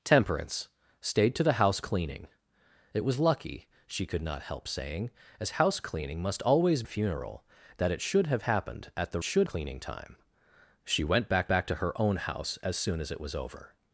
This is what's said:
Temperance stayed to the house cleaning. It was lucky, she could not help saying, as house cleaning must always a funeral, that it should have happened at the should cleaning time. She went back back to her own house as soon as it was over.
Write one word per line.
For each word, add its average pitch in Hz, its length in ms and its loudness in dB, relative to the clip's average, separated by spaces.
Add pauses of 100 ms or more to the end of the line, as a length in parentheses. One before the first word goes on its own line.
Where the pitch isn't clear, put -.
Temperance 90 640 4 (300)
stayed 110 360 2
to - 80 0
the 143 160 4
house 98 200 4
cleaning. - 480 -4 (640)
It - 120 -2
was 127 140 0
lucky, - 480 0 (200)
she - 200 -6
could 82 160 -2
not 73 200 -4
help - 260 -8
saying, 78 420 -6 (300)
as 107 100 -4
house 185 300 2
cleaning 82 420 -6
must 95 200 -4
always 156 400 4
a 107 60 -8
funeral, 69 580 -4 (320)
that 87 140 2
it 85 100 -2
should 196 260 2
have 135 160 0
happened - 540 -2
at 85 140 -2
the 85 120 -2
should - 260 2
cleaning 71 360 -4
time. - 360 -12 (680)
She - 200 0
went 90 260 2
back 92 180 2
back 92 200 4
to 90 80 0
her - 240 -2
own 104 180 4
house - 440 -6
as 92 160 -2
soon 85 220 -2
as 73 100 -4
it - 100 -6
was 71 140 -8
over. 67 400 -8 (200)